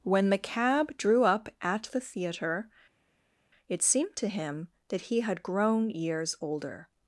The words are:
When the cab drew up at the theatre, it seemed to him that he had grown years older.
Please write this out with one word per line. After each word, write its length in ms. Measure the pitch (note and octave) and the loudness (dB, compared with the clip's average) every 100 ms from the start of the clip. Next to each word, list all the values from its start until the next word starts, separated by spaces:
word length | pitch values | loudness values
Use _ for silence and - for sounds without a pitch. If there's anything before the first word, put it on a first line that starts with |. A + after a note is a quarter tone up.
When 280 | - G3 G3 | 2 2 4
the 80 | G3 | 2
cab 580 | - A#3 B3 C#4+ D4+ - | 0 0 2 2 0 0
drew 280 | G3+ A#3 | 2 6
up 220 | A3 G#3 - _ | 6 4 -2 _
at 220 | F3 G#3+ A3 | -2 -2 -2
the 80 | B3+ | -6
theatre, 720 | B3+ - F3 E3+ E3 E3+ A3 _ _ _ _ _ _ _ _ _ _ | -6 -6 -4 -2 -2 -2 -6 _ _ _ _ _ _ _ _ _ _
it 140 | F3+ | 0
seemed 320 | - C4 F#4 - | 2 2 0 -2
to 120 | G3+ | -4
him 440 | G3 D#3 D3+ E3 _ _ | -2 -4 -6 -10 _ _
that 140 | F#3 | -8
he 180 | - A#3 | -2 -2
had 220 | A3 F3+ | 0 -4
grown 480 | - F#3+ G#3+ A3 A3 | -2 0 2 2 0
years 460 | E3 E3 D#3+ D#3+ - | -2 -2 -2 -4 -6
older. 480 | D3+ D3+ C#3+ F2+ D#3+ _ | -6 -6 -6 -12 -18 _